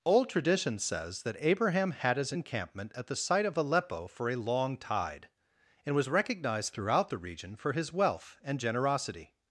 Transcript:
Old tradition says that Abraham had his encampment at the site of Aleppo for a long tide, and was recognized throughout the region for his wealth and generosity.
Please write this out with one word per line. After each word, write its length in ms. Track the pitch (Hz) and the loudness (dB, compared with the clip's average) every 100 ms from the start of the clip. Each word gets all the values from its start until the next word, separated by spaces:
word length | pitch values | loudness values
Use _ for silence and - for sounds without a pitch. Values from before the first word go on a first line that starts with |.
Old 260 | - 220 269 | 6 4 6
tradition 500 | 175 147 180 139 104 | 2 2 2 2 -2
says 420 | - 85 82 95 | -4 -4 -6 -6
that 120 | 120 110 | -6 0
Abraham 540 | 151 190 226 180 190 | 2 4 2 2 0
had 260 | 139 127 123 | 0 0 2
his 160 | 135 | 0
encampment 580 | 180 - 113 87 98 110 | -4 -4 -6 -6 -8 -10
at 100 | - | -10
the 100 | 123 | -6
site 300 | 135 - 185 | -6 2 2
of 100 | 208 | 2
Aleppo 520 | 170 147 165 175 82 90 | 0 2 2 2 -8 -8
for 240 | - 120 | -4 -2
a 40 | |
long 400 | 127 110 127 131 | -2 0 0 0
tide, 540 | 135 - 107 85 71 - _ _ _ _ _ | -4 -2 -2 -2 -6 -18 _ _ _ _ _
and 100 | - | 0
was 140 | 143 135 | 0 2
recognized 640 | 170 208 202 131 110 - | 0 0 -4 -2 -2 -4
throughout 360 | - 101 143 202 | -4 2 2 2
the 100 | 107 | -6
region 360 | 87 85 90 | -8 -10 -12
for 180 | 107 147 | -6 -2
his 200 | 143 147 | -2 -2
wealth 460 | 170 190 90 - - | 0 0 0 -10 -12
and 160 | 143 139 | -6 -2
generosity. 760 | 117 120 139 139 - 90 82 _ _ | 0 2 2 0 -4 -10 -14 _ _